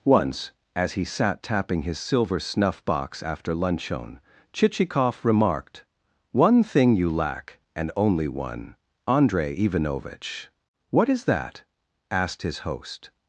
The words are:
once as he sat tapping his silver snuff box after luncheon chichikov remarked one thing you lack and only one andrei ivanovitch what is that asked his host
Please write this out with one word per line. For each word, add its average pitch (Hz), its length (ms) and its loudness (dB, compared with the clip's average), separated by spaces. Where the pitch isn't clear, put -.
once 87 480 2
as 90 180 -2
he 92 100 -2
sat 101 400 -4
tapping 95 400 -2
his 80 160 -6
silver 101 400 0
snuff - 460 -2
box 71 360 -4
after 80 320 -6
luncheon 80 640 -4
chichikov 175 720 0
remarked 104 600 2
one 214 320 6
thing 123 320 4
you 87 140 2
lack 76 480 -4
and 80 200 -4
only 92 320 2
one 64 480 -8
andrei 98 480 2
ivanovitch 78 960 -4
what 208 200 2
is 254 160 0
that 71 380 -4
asked 92 320 -2
his 82 180 -4
host - 500 -10